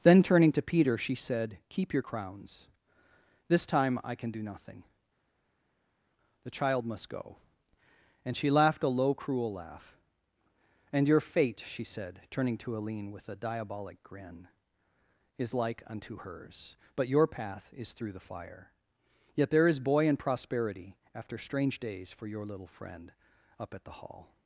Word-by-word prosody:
Then 180 +2 +12
turning 170 -3 +8
to 145 0 +1
Peter 155 -9 +3
she 130 - -2
said: 115 -6 -4
"Keep 190 -3 -4
your 140 - +3
crowns 100 -5 -9 0.8
this 170 0 +5
time; 135 -5 +2
I 120 -1 -7
can 115 -2 -7
do 110 -1 -8
nothing; 100 -5 -12 1.6
the - - -10
child 135 -4 0
must 110 -6 -7
go," - - -11 0.9
and 125 -1 -4
she 145 -1 +1
laughed 155 +1 +6
a - - +4
low 130 +2 +3
cruel 125 -5 -3
laugh, 85 -4 -14 0.9
"and 140 0 +3
your 155 0 +7
fate," 120 -7 +1
she 115 - -9
said, 100 -4 -9
turning 125 -4 -1
to 115 -1 -6
Aline 105 -1 -7
with 100 +1 -16
a 105 - -8
diabolic 100 -4 -8
grin, 90 -2 -17 0.9
"is 125 -3 -3
like 115 -2 -2
unto 110 -2 -11
hers; - - -13 0.2
but 135 -3 -1
your 150 +4 +6
path 100 - -10
is 120 -4 -8
through 110 -5 -8
the 95 +1 -17
fire; - - -14 0.6
yet 145 -2 +2
there 155 +2 +7
is 165 -5 +4
boy 145 +4 +4
and 145 -2 +3
prosperity 110 -8 -3 0.2
after - - -10
strange 140 -2 -2
days 95 -6 -8
for 110 - -12
your 105 0 -8
little 95 -3 -11
friend 85 0 -15 0.5
up - - -11
at - - -14
the - - -15
Hall." - - -18
115 Hz, 160 wpm, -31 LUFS, 100-140 Hz, 1.6 s, Then